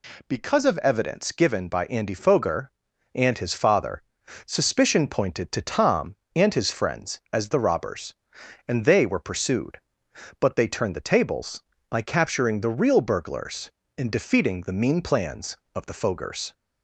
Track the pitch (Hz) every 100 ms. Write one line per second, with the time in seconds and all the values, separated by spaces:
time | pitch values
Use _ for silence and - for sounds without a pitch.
0 | - - - 123 - 285 269 170 135 113
1 | - - - - 160 104 90 90 90 117
2 | 104 92 - 190 98 80 139 _ _ _
3 | _ - 127 113 90 - 113 101 65 50
4 | _ _ _ - - - - - 269 185
5 | 139 - 98 - 90 - - - 208 85
6 | 80 - _ 165 208 139 98 - 90 58
7 | - - _ 113 104 143 107 85 - -
8 | - _ _ - - - - 120 113 196
9 | 110 87 - - - 117 50 - _ _
10 | _ - - _ 139 - 113 - 110 85
11 | - 226 202 64 - - _ _ _ 117
12 | 110 170 - - 120 107 117 117 247 254
13 | 107 95 - 65 - - - _ _ -
14 | 123 110 - 254 139 92 - 95 123 170
15 | - 127 82 60 - - _ - - 92
16 | 104 87 - - - _ _ _